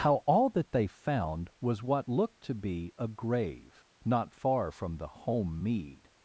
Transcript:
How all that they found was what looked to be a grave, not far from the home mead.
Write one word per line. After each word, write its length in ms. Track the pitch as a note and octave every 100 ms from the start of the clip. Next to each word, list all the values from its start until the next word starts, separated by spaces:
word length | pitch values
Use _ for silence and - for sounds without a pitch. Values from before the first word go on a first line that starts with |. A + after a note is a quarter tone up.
How 220 | D3+ C#3
all 240 | - F3+ C4
that 220 | F#3+ -
they 160 | B2+ G#2
found 640 | - - C#3 D#2+ D#2+ F2 _
was 220 | A#2+ A2
what 260 | B2 C#3 B2+
looked 320 | B2+ A3 _
to 120 | -
be 380 | A2+ G2+ F2 E2+ -
a 80 | A#2
grave, 760 | A2 A#2 B2 F#2+ B1+ - - _ _ A#2
not 260 | A#2+ G#2+
far 380 | - C3 C3 F2
from 280 | - F#2 D#2+
the 100 | D2
home 560 | - - A#2+ F#2 D#2+
mead. 480 | G2+ A2+ D2 C2+ _ _